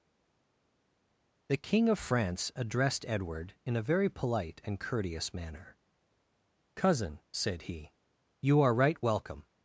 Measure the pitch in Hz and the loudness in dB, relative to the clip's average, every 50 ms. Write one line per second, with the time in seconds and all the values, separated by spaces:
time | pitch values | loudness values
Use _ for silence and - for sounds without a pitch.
0 | _ _ _ _ _ _ _ _ _ _ _ _ _ _ _ _ _ _ _ _ | _ _ _ _ _ _ _ _ _ _ _ _ _ _ _ _ _ _ _ _
1 | _ _ _ _ _ _ _ _ _ - 139 - - - 202 220 233 226 214 - | _ _ _ _ _ _ _ _ _ -4 -4 -4 0 0 2 4 4 4 2 0
2 | - - 123 120 110 90 90 - - - _ - 120 110 - 120 135 139 - - | 0 0 2 2 2 0 -2 -4 -6 -8 _ -6 -6 -2 0 2 2 2 0 -2
3 | - - 113 98 95 82 80 80 82 92 - _ _ 127 120 117 107 123 160 190 | -4 -4 -2 -2 -2 -4 -6 -6 -8 -10 -12 _ _ -2 -2 -2 0 0 0 2
4 | 202 190 - - - 120 117 110 87 82 - - - 107 101 95 - - 131 113 | 2 0 -2 -2 -2 0 0 -2 -2 -4 -10 -10 -6 -6 -6 -6 -4 -2 -2 -2
5 | 95 90 82 78 - - - 87 85 82 80 76 87 - - _ _ _ _ _ | -2 -2 -4 -6 -8 -6 -6 -8 -8 -8 -10 -12 -16 -20 -20 _ _ _ _ _
6 | _ _ _ _ _ _ _ _ _ _ _ _ _ _ _ - - 190 170 123 | _ _ _ _ _ _ _ _ _ _ _ _ _ _ _ 2 4 4 4 4
7 | 104 80 78 - _ _ - - - 110 90 85 - - 87 78 76 - _ _ | 0 -4 -6 -12 _ _ -8 -4 -2 -2 -4 -4 -8 -10 -10 -10 -12 -16 _ _
8 | _ _ _ _ _ _ _ _ - 135 147 147 143 127 113 117 131 147 165 - | _ _ _ _ _ _ _ _ 2 4 6 6 6 6 6 4 4 4 2 0
9 | - 117 107 104 - - 76 73 - _ _ _ | 0 0 0 0 -2 -6 -14 -14 -14 _ _ _